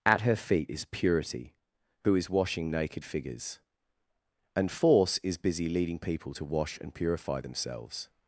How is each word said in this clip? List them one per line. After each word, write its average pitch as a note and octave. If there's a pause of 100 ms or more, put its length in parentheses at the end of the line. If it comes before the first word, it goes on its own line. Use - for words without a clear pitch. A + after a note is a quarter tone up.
At G#2+
her A2+
feet E2+
is -
Purity, D#2 (500)
who G2+
is F2
washing F2+
naked D#2+
figures; B1+ (920)
and G2
Force A#2
is F#2
busy E2+
leading E2+
people D#2+
to D2
wash D2+
and E2+
purify D#2+
themselves. B1 (180)